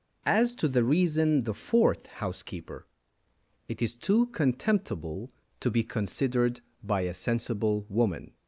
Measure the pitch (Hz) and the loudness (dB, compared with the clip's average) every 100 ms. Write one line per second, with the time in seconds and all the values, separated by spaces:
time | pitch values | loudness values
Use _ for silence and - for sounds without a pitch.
0 | _ _ 135 196 240 - 147 127 117 170 | _ _ 0 2 0 0 2 2 4 4
1 | 175 151 156 151 110 104 - 233 175 87 | 4 2 2 2 0 -6 0 4 4 2
2 | - - 101 87 - 90 80 71 - _ | -8 -6 -4 -4 -8 -8 -8 -12 -14 _
3 | _ _ _ _ _ _ - 120 113 - | _ _ _ _ _ _ -10 -4 -4 -4
4 | - 220 240 - 139 123 - 208 - 87 | 0 2 2 0 0 0 0 0 0 -6
5 | 80 78 123 _ _ _ 123 113 113 117 | -4 -6 -8 _ _ _ 0 0 0 -2
6 | 101 - 135 123 120 123 _ _ 101 98 | -4 -2 0 2 0 -2 _ _ -2 0
7 | 90 85 - 117 - 104 107 104 104 98 | 0 -4 -2 -2 -2 0 0 0 -2 0
8 | 113 71 - _ | 0 0 -10 _